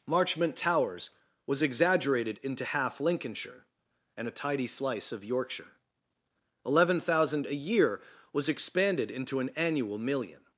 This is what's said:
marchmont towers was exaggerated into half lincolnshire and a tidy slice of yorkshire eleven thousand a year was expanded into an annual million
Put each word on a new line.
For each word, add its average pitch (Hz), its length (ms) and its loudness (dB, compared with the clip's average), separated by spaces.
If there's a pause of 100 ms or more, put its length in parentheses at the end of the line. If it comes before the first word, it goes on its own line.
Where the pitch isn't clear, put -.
marchmont 170 480 2
towers 127 560 0 (340)
was 139 160 0
exaggerated 139 800 2
into 135 220 -4
half 131 380 -2
lincolnshire - 640 -4 (520)
and 113 100 -6
a 117 60 -6
tidy 143 360 -2
slice 123 420 -2
of 104 140 -8
yorkshire 123 480 -4 (920)
eleven 165 360 4
thousand 151 460 0
a 143 80 -4
year 143 460 2 (320)
was 147 160 0
expanded 165 640 0
into 131 300 -4
an 131 160 -2
annual 143 420 0
million 117 420 -4 (160)